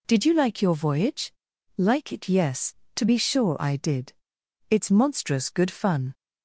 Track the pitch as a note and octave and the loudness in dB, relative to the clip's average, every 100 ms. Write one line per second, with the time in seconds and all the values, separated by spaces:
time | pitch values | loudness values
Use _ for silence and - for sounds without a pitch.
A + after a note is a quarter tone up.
0 | - A3+ D4+ E4 C4 - F#3+ D#3 D3+ C#3+ | 2 2 4 2 2 2 0 2 0 0
1 | A3+ - - _ _ _ _ - F#3 C#4 | -2 -4 -12 _ _ _ _ -2 0 0
2 | - - - F#3 D#3 C3 - _ - - | -4 -10 -2 0 0 -4 -10 _ -14 -4
3 | A3 A#3+ - C4+ G#3+ C#3 C#3+ C#3 E3 C3+ | 0 0 0 0 0 0 -2 -2 -2 -4
4 | C3 _ _ _ _ _ _ G#3+ - G3 | -6 _ _ _ _ _ _ -2 4 2
5 | C#4+ - - C#3 - - F3+ - G3+ D3 | 2 -2 -4 -4 -4 -2 -2 0 -2 0
6 | C3 - _ _ | -4 -10 _ _